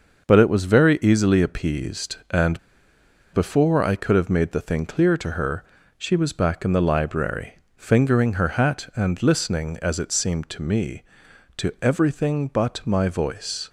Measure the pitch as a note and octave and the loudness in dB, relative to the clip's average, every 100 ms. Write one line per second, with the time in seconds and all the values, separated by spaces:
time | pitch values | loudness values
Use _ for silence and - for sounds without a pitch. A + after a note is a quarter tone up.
0 | _ _ - G#2 A2 G2+ F#2 A2 D#3+ D3+ | _ _ 4 6 6 2 2 4 4 4
1 | G#2+ G#2+ G2+ F#2+ E2+ - E2 D2 B1+ - | 4 4 4 4 2 -2 -4 -4 -8 -10
2 | - - _ F2+ E2+ E2 _ _ _ _ | -12 -14 _ 0 0 -2 _ _ _ _
3 | _ _ _ - - C#3+ D#3 D#3+ G2 G2 | _ _ _ -2 0 2 2 2 0 -2
4 | - G2 E2+ F2+ E2 D#2+ - D#2+ D#2+ - | 2 0 2 0 0 -2 -4 -4 -4 0
5 | F3 E3 E2+ D#2+ C#2 E2+ _ _ _ _ | 0 0 -4 -4 -4 -6 _ _ _ _
6 | - F3+ D#3 - F2 E2 G2 F#2 E2+ D#2 | -2 -2 -2 0 -2 0 0 2 2 0
7 | D#2 D#2+ C#2+ - - _ _ _ - A2+ | -2 -2 -4 -6 -12 _ _ _ 2 2
8 | C3 A#2+ A#2+ G2 E2+ - C3+ C#3 - - | 4 2 0 0 -2 0 -2 -2 -10 -4
9 | F#2+ F2 C3+ D#3+ - E2+ D#2 D#2+ F2 E2 | -2 0 0 0 -2 -4 -4 -6 -4 -4
10 | - - F#2+ E2 D#2 - D2 A2 D2+ B1 | -4 -4 -2 -4 -6 -8 -2 -2 -2 -10
11 | _ _ _ - _ - F#2 - A#2+ D3 | _ _ _ -20 _ -8 -6 -2 -4 0
12 | D#3 - D3 D3 C#3 A2 A#2+ - - F#2+ | 0 0 -4 -2 -2 -2 -4 -4 -2 0
13 | F#2 E2+ D2 - - - - | 0 -2 -4 -6 -10 -10 -10